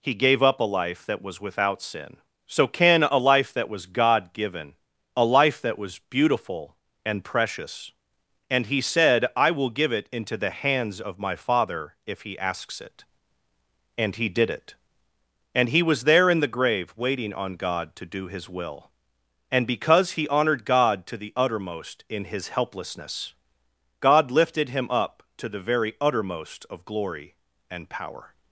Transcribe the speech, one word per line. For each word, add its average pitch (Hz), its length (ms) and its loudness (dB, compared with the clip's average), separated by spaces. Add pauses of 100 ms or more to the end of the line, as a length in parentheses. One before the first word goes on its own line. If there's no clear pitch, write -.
He 127 140 -4
gave 127 260 4
up 135 180 4
a 123 40 2
life 90 420 -2
that 104 160 -4
was 92 180 -10
without 101 420 -2
sin; - 360 -12 (300)
so 139 200 2
can 170 360 4
a, 143 140 2
life 135 360 4
that 120 160 -2
was 95 160 -10
God 107 480 2
given; 87 400 -6 (420)
a 123 80 4
life 135 380 4
that 117 160 -4
was 101 220 -10 (100)
beautiful 120 680 -2 (300)
and 104 180 -2
precious; - 680 -4 (580)
and 123 180 0
He 135 120 -2
said, 127 460 4 (100)
"I 143 160 4
will 139 180 -2
give 131 220 0
it 104 200 -2
into 113 260 -6
the 98 140 -2
hands 120 500 -4
of 101 180 -8
my 98 160 -4
Father 90 600 -2 (100)
if 101 160 -10
He 98 160 -12
asks - 420 -6
it;" - 240 -18 (960)
and 107 160 0
He 113 160 -4
did 98 220 2
it; - 240 -12 (760)
and 123 180 2
He 160 120 2
was 156 220 0
there 175 260 6
in 170 100 2
the 147 80 0
grave 113 480 -2
waiting 123 380 -4
on 95 220 -6
God 85 400 -4
to 95 100 -14
do 95 220 -8
His 90 200 -10
will; 85 440 -10 (580)
and 127 160 0
because 160 460 2
He 151 160 -4
honored 147 360 0
God 117 440 2
to 117 100 -10
the 104 180 -12
uttermost 101 720 -4
in 101 180 -6
His 95 240 -8
helplessness, - 840 -8 (680)
God 139 300 6
lifted 151 400 0
Him 127 220 -4
up 110 320 -2 (140)
to 135 100 -8
the 101 120 -8
very 113 400 -2
uttermost 101 720 -2
of 92 160 -12
glory 90 480 -8 (340)
and - 220 -12
power. - 460 -12 (160)